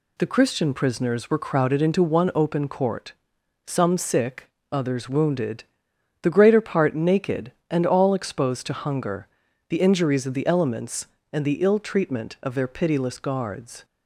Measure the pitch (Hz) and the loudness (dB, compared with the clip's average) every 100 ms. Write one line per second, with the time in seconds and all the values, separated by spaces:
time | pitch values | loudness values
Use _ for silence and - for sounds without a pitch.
0 | _ - 180 - 262 - 156 127 135 117 | _ -6 -2 2 2 2 -2 0 -2 -2
1 | 123 120 - 151 - 139 127 139 156 160 | -4 -4 -4 -4 -2 0 2 2 2 2
2 | 170 165 180 - 151 151 143 - 127 101 | 2 2 2 0 0 -2 -4 -2 -4 -4
3 | - - _ _ _ _ - - 175 180 | -12 -20 _ _ _ _ -6 0 2 0
4 | - 160 120 - - _ _ 139 127 123 | 0 -2 -2 -8 -20 _ _ -4 -4 -6
5 | 120 139 156 131 107 113 - _ _ _ | -2 0 0 -2 -4 -8 -14 _ _ _
6 | _ _ 175 190 214 220 220 170 151 151 | _ _ 2 8 8 8 4 2 2 2
7 | 170 196 - 95 110 _ _ 175 175 185 | 2 2 0 -6 -8 _ _ 0 2 4
8 | 190 196 - - 131 123 - 135 151 135 | 4 2 -4 -2 -2 -2 -6 -6 -4 -4
9 | 104 98 - _ _ _ _ 165 190 185 | -4 -8 -12 _ _ _ _ 2 2 4
10 | 160 139 131 131 147 180 147 117 120 - | 2 0 -2 -4 0 0 0 -2 -8 -10
11 | - _ _ 151 143 143 190 208 - 196 | -12 _ _ -4 -2 0 0 0 -2 -4
12 | 185 123 110 - 135 127 131 - 170 147 | -2 -4 -6 -8 -6 -4 -4 -2 -2 0
13 | 127 - 143 135 113 98 117 - _ _ | -2 -6 -6 -4 -6 -8 -14 -20 _ _